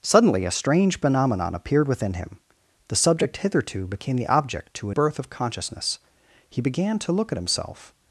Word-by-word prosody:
Suddenly 210 Hz, -, +6 dB
a 90 Hz, -, -3 dB
strange 175 Hz, -, +3 dB
phenomenon 130 Hz, -, +1 dB
appeared 140 Hz, +13 st, +1 dB
within 110 Hz, -8 st, -2 dB
him. 90 Hz, -, -10 dB, 0.5 s
The -, -, -6 dB
subject 165 Hz, -1 st, +4 dB
hitherto 100 Hz, -, -2 dB
became 100 Hz, +7 st, -4 dB
the 120 Hz, -, -3 dB
object 140 Hz, -5 st, 0 dB
to 105 Hz, -, -7 dB
a 100 Hz, -, -6 dB
birth 150 Hz, +7 st, +1 dB
of 130 Hz, -2 st, -8 dB
consciousness. 120 Hz, -2 st, -4 dB, 0.5 s
He -, -, -5 dB
began 175 Hz, -, -1 dB
to 175 Hz, -, -2 dB
look 220 Hz, +5 st, -1 dB
at -, -, -2 dB
himself. 90 Hz, 0 st, -3 dB
135 Hz, 180 wpm, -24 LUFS, 100-165 Hz, 0.5 s, Suddenly